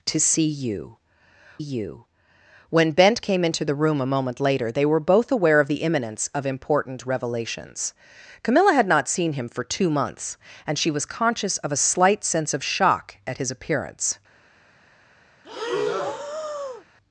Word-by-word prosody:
"To 160 - +1
see 155 0 +5
you 130 -9 -6 0.6
you," 130 -9 -8 0.6
When 165 0 +4
Bent 190 +8 +6
came 185 -3 0
into 165 -1 0
the 150 -2 -1
room 155 -1 +1
a 130 +1 -2
moment 130 -2 -2
later 135 -5 0
they 140 +4 +1
were 155 +2 +3
both 190 +9 +3
aware 165 - +5
of 145 - +1
the 150 -2 -3
imminence 135 -10 -2
of 145 -1 -3
important 130 -2 -3
revelations. 120 -3 -5 0.5
Camilla 340 - +5
had 240 -7 +4
not 155 -4 +3
seen 165 -4 0
him 125 -4 -6
for 125 - -6
two 180 +9 -1
months, 145 -4 -3 0.3
and 155 0 -3
she 165 - +2
was 150 -1 -3
conscious 230 -1 -1
of 155 - -7
a 145 - -1
slight 185 +7 +4
sense 160 -3 0
of 150 -2 -4
shock - - +1
at 130 +2 -7
his 130 -1 -3
appearance. 130 - -3
150 Hz, 155 wpm, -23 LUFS, 130-165 Hz, 0.6 s, Bent